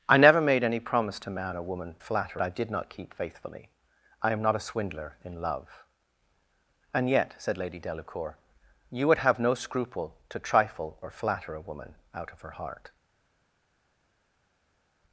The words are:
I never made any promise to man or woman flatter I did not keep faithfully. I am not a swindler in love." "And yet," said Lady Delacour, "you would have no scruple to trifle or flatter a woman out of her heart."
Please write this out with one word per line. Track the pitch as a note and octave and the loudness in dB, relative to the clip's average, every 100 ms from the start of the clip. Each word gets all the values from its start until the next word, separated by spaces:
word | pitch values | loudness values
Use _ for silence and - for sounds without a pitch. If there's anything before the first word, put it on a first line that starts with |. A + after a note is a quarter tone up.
| - | 8
I | C3+ | 10
never | C#3+ E3 | 10 10
made | D3+ C3 | 4 4
any | A#2+ A#2 | 2 -2
promise | - A#2+ G#2+ - | 0 0 0 -6
to | G#2 | -8
man | F#2+ F#2 F2 | -6 -4 -6
or | |
woman | F2 F2+ E2+ E2+ | -6 -6 -8 -12
flatter | - G#2+ F2+ - | -4 -2 -2 -4
I | F#2 | -4
did | F#2 A2 | -2 -4
not | G2+ - | -4 -6
keep | - - | -12 -14
faithfully. | - E2+ - - - - _ _ _ _ _ | -8 -8 -8 -14 -14 -20 _ _ _ _ _
I | A2 | -2
am | G#2+ | 2
not | A2 | 0
a | G#2+ | 0
swindler | - A2+ G2+ D#2 D2+ - | -2 -4 -4 -6 -12 -12
in | F2+ F2 | -14 -6
love." | E2+ C#2 - - - _ _ _ _ _ _ _ _ _ _ | -4 -4 -8 -20 -20 _ _ _ _ _ _ _ _ _ _
"And | - B2+ | -2 2
yet," | C3 - - | 2 0 -6
said | - F#2 | -6 -4
Lady | F2+ E2+ | -6 -8
Delacour, | F2+ D#2+ D#2+ F2+ D#2 - _ _ _ _ _ | -8 -8 -8 -8 -10 -12 _ _ _ _ _
"you | B2 C#3+ | -2 2
would | D#3 | 4
have | C3+ A#2+ | 4 4
no | A#2+ | 2
scruple | B2+ - B2+ A#2+ F#2 D#2+ - _ | 0 -4 -6 -4 -6 -8 -12 _
to | - | -10
trifle | - A#2 G#2+ - D#2+ - | 2 2 2 -4 -10 -10
or | - | -16
flatter | - A2 F#2 - | -4 -4 -4 -6
a | D#2 | -10
woman | D#2+ D2 - - _ | -10 -12 -14 -20 _
out | - E2 | -12 -12
of | - | -14
her | - | -16
heart." | - D#2+ - - _ _ _ _ _ _ _ _ _ _ _ _ _ _ _ _ _ _ _ _ _ _ | -10 -10 -10 -20 _ _ _ _ _ _ _ _ _ _ _ _ _ _ _ _ _ _ _ _ _ _